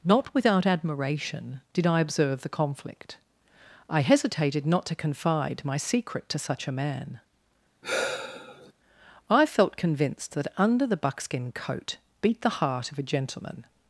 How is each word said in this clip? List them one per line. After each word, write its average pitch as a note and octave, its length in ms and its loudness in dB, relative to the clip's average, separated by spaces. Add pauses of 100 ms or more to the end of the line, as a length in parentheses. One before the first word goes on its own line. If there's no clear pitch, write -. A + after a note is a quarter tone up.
Not G#3 300 4
without G#3 320 4
admiration, D3 960 -2 (120)
did E3+ 120 0
I E3 140 6
observe D3 420 2
the C3 80 -10
conflict. - 680 -6 (720)
I D#3 120 4
hesitated D3+ 640 2
not F3 220 2
to E3 80 -4
confide D3 680 -2
my C#3 140 -2
secret - 520 -2
to D3+ 100 -4
such - 280 -4
a C#3+ 40 -4
man: C3 480 -6 (2000)
I C#4 160 8
felt - 320 2
convinced D3+ 560 0
that C#3+ 240 -4
under A#3+ 280 4
the G#3+ 120 0
buckskin B2+ 560 -4
coat - 460 -8 (200)
beat A3+ 220 0
the - 180 0
heart B2+ 320 0
of C#3+ 80 -6
a C#3+ 40 -4
gentleman. - 640 -4 (240)